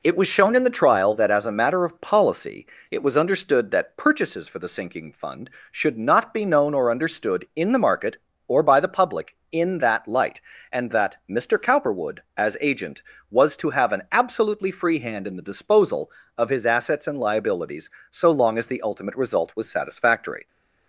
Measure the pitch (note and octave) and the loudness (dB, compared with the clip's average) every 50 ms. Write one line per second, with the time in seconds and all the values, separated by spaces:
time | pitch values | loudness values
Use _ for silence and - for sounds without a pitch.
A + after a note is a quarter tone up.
0 | - E3 E3+ F3 G3 - - - F#3+ G#3 A#3 B3+ B3+ B3 A#3+ - E3+ C#3 A2+ F#2+ | 2 0 2 2 0 2 4 4 4 4 4 2 2 0 0 4 4 4 4 6
1 | F#2+ G#2 G#2+ G#2+ A2 G2+ G#2 G#2 G2+ A2+ G#2 G#2+ A#2 C#3 F3 F#3 F3+ E3 - _ | 4 2 2 2 2 2 2 0 0 -2 -2 0 0 0 2 0 -2 -4 -6 _
2 | - - G#3 G#3+ F#3+ A#2+ F2 - - - - G2 - - - - - _ - - | -4 2 2 4 4 4 0 -2 -10 -12 -12 -14 -20 -20 -20 -20 -12 _ -8 -2
3 | D3 C#3 B2 D3 D#3+ F3+ F#3+ - - - C#3+ B2 A2 F#2+ G2 F#2 - - _ - | -2 0 2 2 0 0 -2 -4 0 0 0 0 2 2 -2 -2 -2 -2 _ 0
4 | - D4+ D4+ - - - - F#2+ D#2 - - E2+ E2+ F2 - - F#2+ F2 - E2+ | 0 0 2 2 -4 -6 -6 -10 -12 -12 -12 -10 -8 -8 -8 -8 -8 -10 -12 -14
5 | D#2+ D#2 _ _ - C#2+ C2 C#2+ G#2+ - - - - _ - - - D#3 A#2 A2 | -14 -14 _ _ -12 -12 -12 -12 -16 -18 -18 -20 -20 _ -10 -2 -2 -2 -2 -2
6 | A2 C3+ E3 G#3+ - - - A3+ G#3 G3 D#3+ D3 C#3+ D3 D3 C#3 B2+ A#2 A#2 B2+ | 0 2 2 2 2 0 -6 -4 -2 2 2 2 2 2 0 0 0 0 0 0
7 | D#3 D#3+ - - - A2 F#2 F2 - _ _ D3+ E3+ G#3 B3+ B3+ F#3 A2+ F#2 - | -2 -4 -6 -6 -4 -2 -2 -2 -4 _ _ -4 0 0 2 2 2 2 2 0
8 | - A2 - _ _ _ _ _ _ - A#2+ C#3+ D#3 C#3+ C3+ C#3+ D#3+ F3+ - - | -2 -6 -6 _ _ _ _ _ _ 0 0 2 4 6 4 4 4 0 0 0
9 | F#3 D#3 F#2+ D#2+ - - _ _ _ _ - E3 E3+ F#3 F#3 E3 C3 A#2 A2 A#2 | 0 0 0 -8 -8 -10 _ _ _ _ -4 -2 -2 -2 -2 0 2 2 0 0
10 | - - A2 B2 G#2 C#2+ - - _ - - - - _ - B2+ B2 A2+ A2+ A2 | -4 -2 0 0 0 -2 -4 -12 _ -20 -20 -20 -16 _ -6 -6 -4 -2 0 0
11 | G2+ G2 - _ _ - F#2+ A#2+ - - - - - - C4 C#4+ C#4+ - G2+ F2+ | 0 0 -4 _ _ -6 -4 -4 0 0 -2 0 2 2 2 2 2 -2 -4 -4
12 | D#2+ C#2+ - - _ _ _ - G#2+ A2 - - C#3+ D3 C3 - G2 D#2 C#2+ - | -6 -8 -8 -12 _ _ _ -2 -2 -2 -2 -2 -2 -2 -2 -4 -6 -10 -10 -16
13 | _ - - - _ _ G#2 B2 C#3+ D#3 - - - D3+ B2+ C#3 B2 A2 G#2 G2 | _ -20 -20 -20 _ _ 4 4 4 4 2 -4 -4 -2 0 0 0 0 0 -4
14 | - _ - A3+ B3+ B3 - - A3 G#3+ G#3 G#3 - G3 F#3 - - E3+ E3 C#3+ | -4 _ 0 0 0 0 0 -2 0 0 0 -4 -4 -6 -4 -2 -2 0 0 -2
15 | A#2+ A#2 A2 G2+ F#2+ G2+ F#2 F2+ D#2+ G2 G2 - - _ G#3 G#3+ F#3 - F#2 C#2+ | -4 -6 -8 -8 -8 -8 -10 -10 -12 -10 -12 -12 0 _ 4 4 4 4 0 -6
16 | C#2 _ _ - _ _ _ - A#2 A#2 C3+ B2 G#2 A#2 A#2 B2 - - D#3 C#3+ | -6 _ _ -20 _ _ _ -4 -2 0 0 0 2 2 2 2 0 -2 -4 -2
17 | - D#3+ D3 C#3 A#2 G#2 G#2+ A2 G#2 A2 G2 F2 E2 D#2+ D2 D#2 - - - - | -2 -8 -4 -2 -2 0 0 0 0 -2 -2 -2 -4 -8 -10 -14 -14 -16 -20 -20
18 | - _ - - - E3+ D#3+ C#3 A#2+ A2+ A2 A#2 A#2 - C3 - - A2 G2+ - | -20 _ -4 2 2 2 4 4 2 2 2 -2 -4 -4 -6 -6 -6 -6 -6 -6
19 | G2 G2+ - B2+ C3 A2+ G#2+ F2+ E2 - - A2 A2+ - - - C#2 C#2+ - - | -8 -8 -4 -4 -2 0 0 0 -2 -2 -6 -6 -6 -4 -4 -4 -6 -6 -6 0
20 | - A#2 A#2 - - - - - - _ _ _ _ _ _ _ _ | 2 2 2 2 -2 -10 -12 -12 -14 _ _ _ _ _ _ _ _